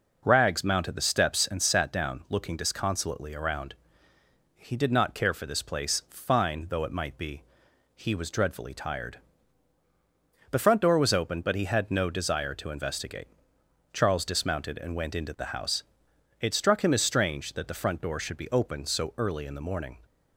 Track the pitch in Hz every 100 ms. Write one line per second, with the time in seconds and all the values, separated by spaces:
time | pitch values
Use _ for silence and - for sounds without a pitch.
0 | _ _ 107 127 113 85 95 95 82 -
1 | - - 82 - - 92 - 101 76 95
2 | 69 65 - 85 - 82 - - 98 95
3 | - - 76 76 78 76 67 - _ _
4 | _ _ _ _ _ _ - 123 139 123
5 | 104 - 101 82 76 73 - 78 71 -
6 | _ - - 123 90 80 85 85 76 87
7 | 76 - 78 71 _ _ _ _ _ _
8 | 117 98 82 - 95 - 60 67 78 69
9 | 58 - _ _ _ _ _ _ _ _
10 | _ _ _ _ _ 131 208 226 175 170
11 | 139 95 82 85 90 98 95 113 101 95
12 | 90 87 87 78 71 69 78 73 69 -
13 | - 50 - _ _ _ _ _ _ -
14 | 107 92 - 90 92 76 76 73 85 85
15 | 80 82 76 73 - 62 - - - _
16 | _ _ _ _ 110 - - 208 185 123
17 | - 127 92 71 - - - 85 107 87
18 | 87 76 - 78 82 123 110 73 69 -
19 | 80 - 107 76 71 71 80 92 67 60
20 | _ _ _